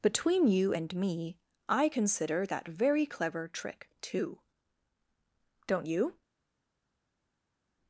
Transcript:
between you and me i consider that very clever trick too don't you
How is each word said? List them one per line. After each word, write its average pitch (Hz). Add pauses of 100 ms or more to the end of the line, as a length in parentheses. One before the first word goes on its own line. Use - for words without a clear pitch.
between 330
you 190
and 160
me 170 (280)
i 285
consider 196
that -
very 269
clever 165
trick - (120)
too - (1300)
don't 170
you 175 (1700)